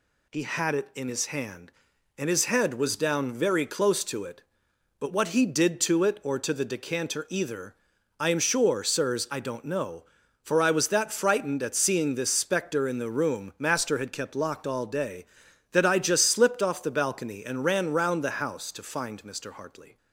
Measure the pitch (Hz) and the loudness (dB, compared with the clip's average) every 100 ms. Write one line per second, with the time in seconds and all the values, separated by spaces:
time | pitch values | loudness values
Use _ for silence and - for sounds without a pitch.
0 | _ _ _ 151 123 - 160 143 135 - | _ _ _ -8 -6 -2 0 0 -4 -8
1 | 127 120 - 147 113 90 87 _ _ _ | -6 -4 -4 -4 -6 -10 -20 _ _ _
2 | _ - 147 175 - 247 190 120 139 - | _ -6 0 0 2 2 2 2 -2 0
3 | 156 147 131 117 185 180 139 - 202 185 | 0 0 -2 0 0 2 -2 2 2 2
4 | - 113 92 - _ _ _ _ _ _ | -2 -6 -8 -12 _ _ _ _ _ _
5 | 143 180 202 220 233 156 175 160 - 165 | -4 -2 0 2 2 4 2 4 2 4
6 | 196 202 139 135 - 139 127 123 - 170 | 4 0 -4 -4 -2 -4 -4 -6 -4 -4
7 | 160 147 - 190 156 104 95 _ _ _ | -4 -6 -6 -4 -4 -6 -12 _ _ _
8 | _ _ 160 170 - 262 214 117 95 - | _ _ 0 2 2 4 4 2 0 0
9 | 139 120 - 135 123 117 139 185 113 82 | 0 0 -4 -6 -6 -8 -4 -4 -4 -8
10 | _ _ _ _ - 156 160 156 - 208 | _ _ _ _ 0 4 4 4 4 2
11 | 220 - 196 214 143 139 120 - - 185 | 0 0 2 2 0 -2 -2 0 2 2
12 | 147 127 123 - - 175 - 147 135 123 | 2 0 0 0 0 -2 0 -2 0 -2
13 | 117 117 165 117 98 - 147 165 - 139 | -2 0 0 0 -6 -4 0 2 2 -2
14 | 127 - 127 135 156 143 139 131 117 139 | -2 -6 -6 -2 -4 -4 -4 -4 -2 -4
15 | 127 90 - - - _ _ 175 180 190 | -4 -6 -16 -20 -20 _ _ 4 4 4
16 | - 170 - - 240 240 196 170 156 135 | 4 4 4 6 4 4 0 0 -2 0
17 | 139 127 117 101 113 127 147 196 175 151 | 0 -2 -8 -8 -6 -2 0 2 0 0
18 | 175 170 139 - 139 87 - - - 147 | 2 0 -2 -2 -6 -6 -12 -12 -10 -8
19 | 123 104 101 95 104 - 90 - 80 _ | -6 -10 -12 -12 -12 -14 -16 -18 -20 _
20 | _ | _